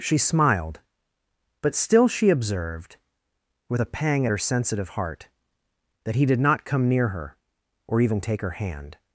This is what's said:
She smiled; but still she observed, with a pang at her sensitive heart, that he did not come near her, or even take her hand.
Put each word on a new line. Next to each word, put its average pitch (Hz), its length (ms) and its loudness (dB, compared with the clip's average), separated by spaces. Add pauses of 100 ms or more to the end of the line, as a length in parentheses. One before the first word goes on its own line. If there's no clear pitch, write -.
She - 160 0
smiled; 110 600 2 (800)
but 147 140 0
still 233 320 4
she 220 220 2
observed, 92 680 -2 (720)
with 120 140 -2
a 113 60 0
pang 143 400 -2
at 117 60 0
her 104 80 0
sensitive 117 520 -4
heart, 85 400 -8 (760)
that 110 120 -4
he 139 100 2
did 127 140 2
not 147 260 0
come 127 240 0
near 127 180 2
her, 82 300 -10 (500)
or 117 140 0
even 110 180 0
take 107 220 -4
her 92 100 -4
hand. 73 460 -10 (160)